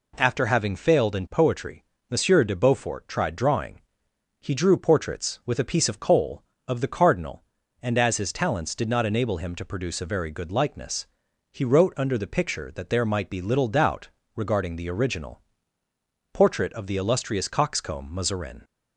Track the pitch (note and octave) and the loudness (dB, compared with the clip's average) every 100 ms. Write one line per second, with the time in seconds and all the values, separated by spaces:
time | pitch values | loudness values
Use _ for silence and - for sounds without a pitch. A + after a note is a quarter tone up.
0 | _ - B2+ - A#2+ A#2+ G#2 F#2 - D#3 | _ 0 0 2 2 2 0 0 4 4
1 | G#2+ G2 F#2 - D#3 F#2+ - - _ _ | 4 -2 -4 2 2 2 -8 -14 _ _
2 | _ A#2+ - F#3 G#2 F2+ B2+ C3+ - C2+ | _ -4 4 4 4 4 4 2 -2 -10
3 | - - E2+ E2+ C3 B2 A#1+ G1+ _ _ | -8 -4 -4 0 0 0 -4 -14 _ _
4 | _ _ _ _ - C3 F#3 F3 - D3+ | _ _ _ _ -6 0 4 4 4 2
5 | - C#2 - - - A#2+ - E3+ C3 G#2 | 2 -6 -8 -8 -4 -2 0 0 0 -4
6 | - D3+ C#2+ D2 _ _ - B2 C3 - | 2 2 2 -8 _ _ -8 -4 -4 4
7 | F3 G2 D2+ - _ _ _ _ B2 A#2+ | 4 4 -4 -10 _ _ _ _ -2 2
8 | A#2+ A2 G2 - F3+ G2+ E2 - A2+ A#2+ | 2 0 -4 -2 -2 -2 -6 -4 0 0
9 | A2 A2 B2+ F2 E2+ F2 G2 F#2+ F2 - | 0 0 0 -2 -4 -8 -8 -6 -6 -6
10 | E2+ G2 E2 D#2 E2 G#2 D3 - B1 - | -4 -4 -4 -6 -4 -2 -2 -4 -10 -10
11 | - _ _ _ _ - C3 C#3+ F#3 - | -10 _ _ _ _ -6 4 4 4 0
12 | C3 B2 G2 - F3 - C2 - F2+ A#2+ | -2 -2 -2 -2 -2 -6 -8 -12 -2 0
13 | A2 G#2 F#2 F#2+ F#2 C3 B2 B2 C3 C2 | 2 0 -2 -6 -2 0 2 2 2 0
14 | - _ _ - G#2 G#2 F2+ E2 E2+ F2+ | -14 _ _ -8 -2 0 -2 -6 -6 -2
15 | B2+ F2+ C2+ - _ _ _ _ _ _ | -2 -2 -8 -14 _ _ _ _ _ _
16 | _ _ _ - G3 - F2+ - G2 F#2+ | _ _ _ 4 4 4 -4 -4 -4 -2
17 | G2 - - G2+ - - D3 - - D2 | 0 0 0 -4 -2 -2 -2 -2 -6 -8
18 | C#2 F2 F2 F#2 C#2 B1 - _ _ | -8 -6 -4 -4 -8 -12 -20 _ _